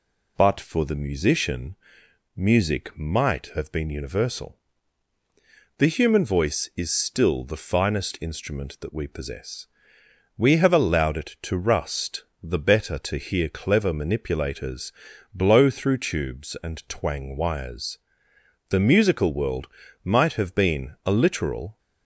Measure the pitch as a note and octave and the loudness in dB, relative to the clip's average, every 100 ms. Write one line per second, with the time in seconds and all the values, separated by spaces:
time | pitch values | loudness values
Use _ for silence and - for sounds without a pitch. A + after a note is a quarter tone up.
0 | _ _ _ - G2 - - E2 D2 D2 | _ _ _ 2 2 2 -6 -4 -2 -4
1 | C#2+ C#2 F#2+ E3 - B1+ C2 - _ _ | -4 0 0 0 -2 -6 -10 -14 _ _
2 | _ _ _ - F#2+ A#2 E2 C2+ - - | _ _ _ -4 2 4 2 -4 -6 -10
3 | D2+ G2+ C#3 D2+ - - D2+ E2 D#2 D2 | -2 0 0 -2 -6 -8 -6 -6 -4 -6
4 | C#2 F2+ B2 - - _ _ _ _ _ | -4 -2 -2 -4 -12 _ _ _ _ _
5 | _ _ _ _ _ _ _ _ D3 - | _ _ _ _ _ _ _ _ 2 4
6 | A#3+ G#3+ B2+ F2+ D2+ - - - E2+ - | 4 4 4 2 2 -2 -6 -6 0 0
7 | - - G#2+ C2 B1+ D#2 - F2+ G2 G#2 | 0 2 2 2 -6 -10 -2 0 2 0
8 | - - E2 D#2+ - C#2+ C#2 - - D2+ | -4 -6 -8 -8 -8 -8 -8 -10 -10 -8
9 | C#2+ - C#2 A#1 - - - _ _ _ | -8 -10 -12 -12 -14 -16 -18 _ _ _
10 | _ _ _ - A#2 D#3+ F3+ E3+ G2 E2 | _ _ _ 2 4 6 6 6 4 4
11 | D#2 D2+ - - - F#2+ G2+ G2+ - - | 2 0 -8 -14 -6 -2 2 0 0 -6
12 | - - _ _ D#2+ E2+ D#2 G#2+ - D2+ | -6 -10 _ _ -4 -2 4 2 2 -8
13 | - D2+ - F#2 D#2+ - - G#2 G2 D2+ | -6 -8 -4 -2 -2 -4 0 2 2 -2
14 | D2+ A2+ - D#2 C#2+ C#2 C2 C2 - _ | -2 -4 -2 -2 -2 -6 -10 -10 -12 _
15 | - - _ F#2 F#2+ A2+ C#3 - C3+ C3 | -20 -20 _ -2 6 6 6 2 -2 0
16 | - D#2+ C2 B1+ - - E2+ D#2+ _ - | -2 -4 -6 -8 -12 -10 -10 -10 _ -6
17 | E2 C#2+ C2+ C2+ E2+ D2+ B1 A1+ - - | -4 -4 -8 -4 -2 -2 -8 -10 -12 -12
18 | _ _ _ _ _ _ _ F#2+ G#2 G3 | _ _ _ _ _ _ _ 2 6 6
19 | G#3 - F#2 C#2+ C#2 C2 - - - _ | 4 2 0 0 -4 -4 -10 -20 -20 _
20 | F2+ A2+ D#3+ - F#2 - F#2+ D2+ C2 - | 0 2 2 0 -2 2 2 0 -6 -6
21 | - G#2 D#3+ - D#2 A#1 F2 - _ _ | 0 2 2 0 -4 -4 -8 -14 _ _